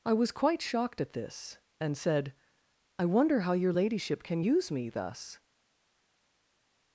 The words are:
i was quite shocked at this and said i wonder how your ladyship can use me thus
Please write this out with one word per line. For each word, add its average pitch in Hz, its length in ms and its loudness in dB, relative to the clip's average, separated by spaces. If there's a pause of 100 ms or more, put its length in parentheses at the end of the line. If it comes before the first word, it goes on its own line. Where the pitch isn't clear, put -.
i 226 100 2
was 220 180 2
quite 320 320 0
shocked 240 360 -4
at 139 140 -4
this - 460 -10 (200)
and 151 160 -2
said 143 380 0 (640)
i 180 80 2
wonder 240 360 4
how 180 120 0
your 180 200 2
ladyship 180 520 0
can 165 180 -2
use 262 320 2
me 123 200 -4
thus - 500 -8 (1500)